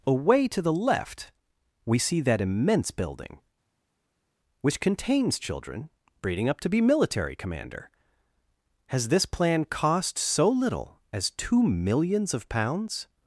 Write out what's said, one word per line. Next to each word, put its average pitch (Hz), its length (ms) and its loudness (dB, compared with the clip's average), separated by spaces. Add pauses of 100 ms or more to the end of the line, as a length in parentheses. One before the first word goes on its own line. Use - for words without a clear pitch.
Away 175 400 4
to - 140 -2
the 165 120 2
left, - 580 -2 (540)
we 117 140 4
see 170 220 0
that 117 200 2
immense 110 500 2
building, - 480 -8 (1200)
which - 180 0
contains 233 580 0
children 71 520 -10 (300)
breeding 98 280 0
up 143 120 -2
to 185 80 -4
be 214 120 2
military 226 560 2
commander! 73 540 -10 (960)
Has 120 220 -2
this 180 160 2
plan 165 400 0
cost - 540 0
so - 300 2
little 254 520 -2 (120)
as 101 180 -4
two - 320 2
millions 156 720 0
of - 140 -8
pounds? 135 580 -4 (200)